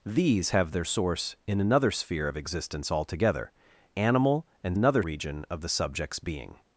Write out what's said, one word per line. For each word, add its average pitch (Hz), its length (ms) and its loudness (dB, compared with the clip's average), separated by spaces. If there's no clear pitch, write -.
These 110 440 2
have 90 220 4
their 87 140 -2
source 90 500 -2
in 101 160 0
another 117 300 4
sphere 76 360 -4
of 71 120 -4
existence 76 520 -6
altogether, 78 640 0
animal 131 520 2
and 92 160 0
another 117 300 4
region 76 480 -6
of 82 140 -6
the 85 60 -8
subject's 73 500 -4
being. 65 380 -8